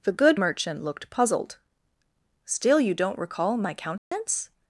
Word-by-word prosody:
The 200 - +1
good 295 - +5
merchant 170 -3 -1
looked 150 -1 -7
puzzled. 245 -1 0 0.9
"Still 295 +1 +4
you 195 -8 +1
don't 185 +2 -2
recall 175 +5 -2
my 200 -6 -2
countenance?" 345 - -4
195 Hz, 140 wpm, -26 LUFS, 175-265 Hz, 0.9 s, good